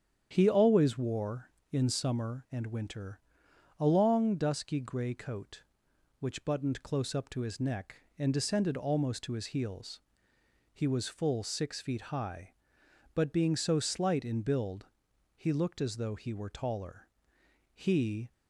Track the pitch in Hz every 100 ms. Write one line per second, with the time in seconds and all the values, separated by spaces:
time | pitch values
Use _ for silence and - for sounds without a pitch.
0 | _ _ _ - 196 202 226 208 147 120
1 | 117 113 104 120 - _ _ 143 127 -
2 | 135 120 113 127 - 123 113 113 107 113
3 | 98 98 _ _ _ _ _ _ 151 175
4 | 220 226 226 180 151 147 - 147 123 127
5 | 123 120 - 107 - - _ _ _ _
6 | _ _ 135 - - 147 139 131 - 143
7 | 127 - - 127 117 - 127 107 - -
8 | _ - 139 139 - 208 185 131 135 147
9 | 135 117 - 117 - 143 117 95 - -
10 | _ _ _ _ _ _ _ - 147 131
11 | - - 160 120 104 - 151 - - 117
12 | - 143 104 87 92 _ _ _ _ _
13 | _ - 151 170 165 156 - 156 - -
14 | 185 160 117 113 110 139 104 95 - _
15 | _ _ _ _ 160 147 175 - 135 110
16 | 113 104 120 104 101 - 127 107 90 -
17 | _ _ _ _ _ _ _ _ - 175
18 | 113 107 120 _